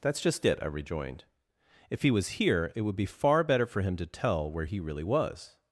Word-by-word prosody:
"That's 145 0 -1
just 170 +1 0
it," - - +5
I - - -4
rejoined. 75 -3 -7 0.7
"If - - -5
he 145 - +5
was 100 -6 0
here, 85 -1 +2
it 110 - -3
would 105 -2 -2
be 105 - -1
far 145 - +4
better 130 -7 +3
for 110 -4 -3
him 95 -2 -1
to 85 -1 -6
tell 80 -3 -2
where 80 0 -4
he 95 +5 -5
really 75 -2 -7
was. - - -2
95 Hz, 230 wpm, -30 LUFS, 80-120 Hz, 0.7 s, it